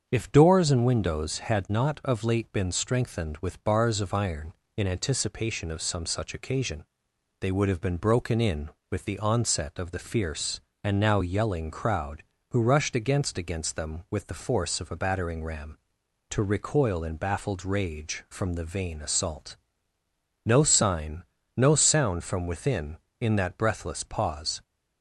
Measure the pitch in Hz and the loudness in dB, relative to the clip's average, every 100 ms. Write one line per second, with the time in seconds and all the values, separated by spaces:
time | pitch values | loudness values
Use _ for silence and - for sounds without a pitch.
0 | _ 123 - 143 165 190 156 131 123 123 | _ -2 6 8 10 8 6 4 4 4
1 | 87 78 78 - - 107 - 107 143 147 | 2 0 -4 -6 0 -2 0 0 0 -2
2 | - 117 113 117 110 107 92 - - 127 | -2 0 0 0 -2 -2 -2 -2 -2 -2
3 | 123 - 80 78 90 - - 107 117 104 | -2 -4 -6 -4 -6 -4 0 2 2 0
4 | 95 101 101 76 78 - _ - 98 92 | -2 -2 -2 -4 -10 -16 _ -4 -2 -2
5 | - 131 - - 113 - 82 80 - 87 | -2 -2 -2 -4 -6 -4 -6 -6 -6 -6
6 | 82 - 87 101 - 131 123 76 - _ | -6 -6 -6 -10 -4 -4 -2 -6 -12 _
7 | _ _ _ _ 95 95 101 90 95 87 | _ _ _ _ -2 2 2 0 -2 0
8 | 107 120 - 113 113 76 76 _ _ 95 | 2 2 2 0 0 -2 -8 _ _ -6
9 | - 95 107 117 113 - 78 - 87 92 | -6 -4 0 2 2 -2 -4 -8 -8 -8
10 | - 120 87 71 - - _ _ 104 101 | -4 -2 -2 -4 -8 -8 _ _ -2 2
11 | 107 104 90 95 113 87 80 - 120 95 | 4 2 2 0 0 -2 -6 -4 -2 -2
12 | 73 76 _ _ _ 120 113 147 - 123 | -4 -12 _ _ _ 2 4 4 2 -2
13 | 110 143 139 - 87 82 - - 80 80 | 0 0 0 -6 -6 -6 -4 -6 -6 -8
14 | - 104 - - - 117 85 - 92 85 | -4 -6 -6 -10 -2 0 0 -4 -6 -4
15 | 95 95 85 82 80 80 73 80 _ _ | -2 0 -2 -4 -6 -8 -12 -16 _ _
16 | _ _ _ - 98 101 - 147 127 85 | _ _ _ -2 0 0 2 2 2 0
17 | 82 80 95 101 - 95 92 101 92 76 | -4 -4 -2 -2 -2 -4 -2 0 -2 -6
18 | 76 - - - 95 85 82 98 90 78 | -10 -10 -12 -4 -2 -2 -4 -4 -4 -6
19 | 78 - 90 78 - - _ _ _ _ | -4 -2 -2 -6 -14 -20 _ _ _ _
20 | _ _ _ _ 110 123 151 - 107 85 | _ _ _ _ 4 6 6 4 4 0
21 | 78 80 - _ _ - 131 156 - 156 | -4 -10 -14 _ _ 4 4 6 4 4
22 | 120 87 - 95 87 87 143 107 76 80 | 2 -2 -2 -4 -2 -2 -2 -2 -4 -12
23 | _ _ 117 104 90 - 110 - - 76 | _ _ 2 2 2 0 0 0 -8 -8
24 | - - 98 76 78 - _ _ _ _ | -6 -2 -2 -2 -8 -8 _ _ _ _